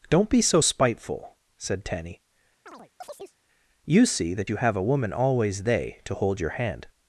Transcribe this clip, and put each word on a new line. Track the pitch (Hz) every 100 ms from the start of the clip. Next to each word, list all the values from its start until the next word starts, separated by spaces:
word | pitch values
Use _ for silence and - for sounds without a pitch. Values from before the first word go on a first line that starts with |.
| -
"Don't | 160 214
be | 247
so | - 170
spiteful," | - - 127 107 - 69 - _ _ _
said | - 98
Tanny. | - 87 85 85 _ _ _ _ 370 302 208 _ 719 - 381 _ _ _ _ _
"YOU | - 190
see | 247 - 85
that | 92 98
you | 104
have | 117 98
a |
woman | 98 143 110
always | - 135 127 104 98
they, | 98 110 62 -
to | -
hold | 98 98 98
YOUR | 78 -
hand." | 123 64 - _